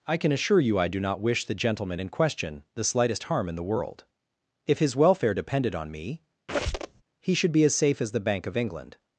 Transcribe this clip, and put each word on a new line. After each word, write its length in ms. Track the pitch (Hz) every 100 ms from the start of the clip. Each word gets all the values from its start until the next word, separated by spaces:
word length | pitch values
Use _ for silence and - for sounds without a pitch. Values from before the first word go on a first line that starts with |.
| -
"I 100 | 165
can 140 | 165
assure 280 | 139 - 202
you 200 | 123 98
I 80 | 87
do 120 | 95
not 220 | 98 95
wish 240 | 110 117
the 80 | -
gentleman 460 | 104 120 107 95 87
in 100 | 95
question 540 | - 156 - 82 73 _
the 100 | -
slightest 420 | 107 123 120 101
harm 220 | - 156 92
in 80 |
the 140 | 85 87
world. 360 | 110 80 - _ _ _ _ _ _
If 140 | - 143
his 160 | 151
welfare 400 | 123 160 185 117
depended 420 | 95 85 139 120 87
on 160 | 78
me, 300 | 78 85 160 _ _ - - - - - _ _ _
he 140 | -
should 180 | 180 180
be 120 | 156
as 100 | 151
safe 260 | - 147 143
as 120 | 113
the 80 | 110
Bank 260 | 101 98 98
of 100 | 101
England." 420 | 117 80 62 - _